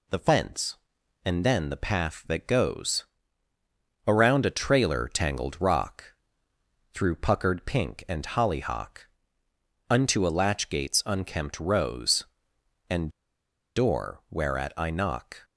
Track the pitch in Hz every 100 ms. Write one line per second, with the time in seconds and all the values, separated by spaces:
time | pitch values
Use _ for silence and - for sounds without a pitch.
0 | _ 92 - 139 55 - - - _ _
1 | _ _ 95 90 107 117 73 69 - 95
2 | 80 - - 82 - 123 82 50 - -
3 | - _ _ _ _ _ _ _ _ _
4 | - 107 113 139 104 - - 139 98 65
5 | 57 - 82 65 65 - 92 78 50 -
6 | - _ _ _ _ _ _ _ _ -
7 | 95 80 - 101 95 90 - 135 71 -
8 | - 80 - - 113 73 62 57 52 -
9 | - _ _ _ _ _ _ _ _ 123
10 | 135 113 90 80 101 104 - 73 69 -
11 | - 98 90 87 73 - 80 101 67 60
12 | 58 - - _ _ _ _ _ _ 87
13 | 80 - _ _ _ _ _ - 123 65
14 | 50 - _ 85 71 65 69 - 82 82
15 | 98 62 _ - -